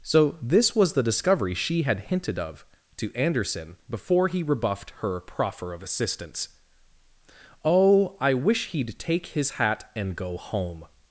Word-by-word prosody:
So 155 0 +4
this 215 - +4
was 195 -7 +5
the 135 - +2
discovery 115 - +2
she 165 - 0
had 110 -8 0
hinted 180 - -3
of 80 -2 -8 0.3
to - - -5
Anderson 80 +2 -1
before 180 - +2
he 185 -1 -3
rebuffed 115 -10 -2
her 95 -4 -2
proffer 90 0 -5
of 85 +2 -12
assistance! - - -4 1.0
"Oh, 195 +3 +5
I 140 0 +3
wish 205 - +1
he'd 125 - -4
take 170 +1 -2
his 145 -3 -1
hat 105 0 -1
and 95 -4 -4
go 90 -1 -6
home!" 90 -5 -6
135 Hz, 150 wpm, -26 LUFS, -, 1.0 s, was